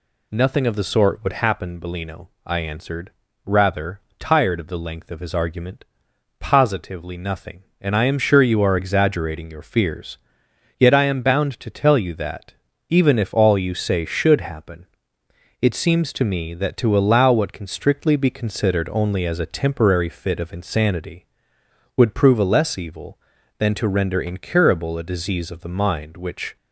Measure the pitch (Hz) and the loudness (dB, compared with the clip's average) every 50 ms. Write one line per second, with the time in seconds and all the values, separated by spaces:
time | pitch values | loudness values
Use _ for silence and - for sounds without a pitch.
0 | _ _ _ _ _ _ 110 110 127 135 - 143 131 120 107 104 95 - - 113 | _ _ _ _ _ _ 0 0 0 2 2 0 0 0 0 -2 -4 0 2 4
1 | 104 98 - - - 95 - - - 113 107 - 98 87 87 85 82 85 87 87 | 4 4 2 0 -6 -6 -4 0 0 0 0 -2 -6 -8 -8 -8 -8 -8 -6 -6
2 | 82 80 80 82 85 - _ _ _ - 87 85 82 78 76 78 - - 85 85 | -8 -10 -12 -14 -18 -20 _ _ _ -4 -4 -4 -4 -4 -8 -10 -8 -8 -8 -8
3 | 90 - _ _ _ _ _ _ _ 98 101 104 101 95 85 78 78 85 98 - | -8 -12 _ _ _ _ _ _ _ 2 4 4 4 4 2 -2 -8 -8 -10 -12
4 | _ _ _ _ - - - 156 127 95 87 85 78 78 92 85 85 82 82 82 | _ _ _ _ -2 0 2 2 2 0 -2 -4 -6 -8 -8 -6 -6 -8 -8 -10
5 | - _ 85 80 90 82 90 87 85 85 82 87 85 90 107 - - _ _ _ | -10 _ -10 -10 -8 -4 -2 -2 -2 -2 -4 -8 -10 -10 -12 -14 -20 _ _ _
6 | _ _ _ _ _ _ _ _ - - - 139 131 107 98 90 - - 95 85 | _ _ _ _ _ _ _ _ -2 2 4 4 4 2 -2 -8 -8 -12 -12 -12
7 | 82 90 90 87 90 98 95 - _ 82 80 90 _ _ _ _ - 98 101 107 | -10 -12 -12 -8 -6 -6 -6 -6 _ -18 -18 -18 _ _ _ _ -6 -2 0 0
8 | 120 131 143 139 - - 143 143 131 123 113 104 101 98 95 92 90 92 101 98 | 0 0 0 -2 2 4 6 6 6 6 4 2 2 2 2 0 -2 0 2 2
9 | 101 101 95 87 80 80 78 80 82 80 78 76 - _ - 117 101 82 78 - | 2 2 0 -2 -4 -4 -6 -8 -10 -14 -14 -16 -18 _ 0 0 0 0 -2 -6
10 | - - - _ _ _ _ _ _ _ _ _ _ _ _ _ 127 123 131 139 | -12 -18 -20 _ _ _ _ _ _ _ _ _ _ _ _ _ 6 6 6 4
11 | 143 139 135 131 117 131 127 143 147 143 127 _ - 120 - - - 151 147 131 | 2 2 -2 0 0 2 2 2 0 -2 -6 _ -14 -14 -10 0 2 4 4 4
12 | 95 87 80 80 78 76 82 82 _ - _ _ _ _ _ _ _ _ 165 180 | 0 -4 -6 -6 -6 -6 -6 -10 _ -20 _ _ _ _ _ _ _ _ 2 4
13 | 170 151 127 113 98 - - 110 110 110 104 98 92 92 92 - - - 101 85 | 4 4 4 4 0 0 2 4 6 6 6 4 0 -2 -6 -6 -2 -2 -2 -2
14 | 82 - - - - 156 156 - 87 85 85 - - - 82 80 82 _ _ _ | -2 -4 -6 0 4 4 4 4 2 -10 -12 -14 -14 -18 -18 -18 -20 _ _ _
15 | _ _ _ _ _ _ _ _ _ _ _ _ - 127 - - - 170 165 170 | _ _ _ _ _ _ _ _ _ _ _ _ 0 0 0 2 0 0 2 2
16 | 165 - - - 127 107 95 87 82 80 87 87 95 87 - - - 113 104 101 | 0 -4 -2 -2 -2 -2 0 -4 -6 -8 -6 -4 -4 -4 -4 -2 0 2 2 2
17 | 98 104 113 123 131 131 123 113 101 95 - - 104 - - - - 143 143 - | 4 4 4 4 4 4 4 2 0 -2 -6 -14 -12 -12 -12 -2 0 0 0 2
18 | - 160 151 139 135 131 - - 120 110 - - - 98 90 85 80 - - 107 | 0 0 2 2 0 -2 -2 -2 -8 -8 -4 0 0 0 0 0 -2 -2 -2 -2
19 | 107 104 101 95 87 85 82 82 82 - - - - 139 139 - 117 101 95 87 | 0 0 0 -2 -2 -2 -2 -4 -6 -6 -4 -4 -2 -2 2 4 4 4 4 4
20 | 87 82 - - _ 95 87 85 87 - - 87 90 - - 110 110 104 95 85 | 0 -4 -8 -6 _ -4 -4 -4 -6 -8 -8 -14 -14 -4 -2 0 0 0 0 -4
21 | 80 87 82 87 _ _ _ _ _ _ _ _ _ _ _ _ _ _ _ - | -6 -10 -18 -18 _ _ _ _ _ _ _ _ _ _ _ _ _ _ _ 4
22 | 120 107 _ - - 135 127 110 101 92 107 131 160 - - 95 87 82 82 82 | 4 4 _ 4 4 4 6 4 2 2 2 0 0 -2 -6 -8 -10 -10 -12 -14
23 | 78 82 92 _ _ _ _ _ _ _ _ _ 107 107 104 - 123 104 95 101 | -16 -16 -16 _ _ _ _ _ _ _ _ _ -2 -2 0 0 -2 0 0 0
24 | 98 95 92 92 69 87 90 90 - - - 175 175 135 92 82 82 82 82 82 | -2 0 -2 -4 -4 -4 -10 -10 -12 -2 0 2 4 4 2 2 -2 -6 -6 -6
25 | 82 87 90 85 85 101 95 87 82 - 85 80 - 87 87 95 101 101 87 76 | -6 -6 -6 -6 -4 -4 -4 -4 -4 -8 -12 -12 -10 -8 -4 -2 0 0 -2 -2
26 | 76 78 82 87 90 90 85 - - - - _ _ _ | -6 -12 -14 -10 -10 -10 -8 -8 -12 -12 -12 _ _ _